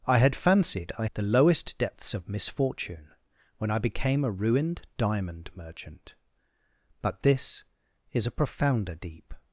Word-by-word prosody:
I 130 - +3
had 135 +3 +4
fancied 180 - +4
I 115 - -3
the 105 - -5
lowest 135 +11 +4
depths - - 0
of 95 -3 -9
misfortune 100 - -2 0.4
when 110 - -5
I 110 +1 -1
became 130 +5 -2
a 130 - -1
ruined 125 - -2
diamond 95 -6 -4
merchant, 80 -2 -15 0.9
but - - -5
this 140 -2 +3 0.5
is - - +3
a - - -7
profounder 130 - -1
deep." 80 -1 -15
110 Hz, 140 wpm, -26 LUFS, 95-135 Hz, 0.9 s, had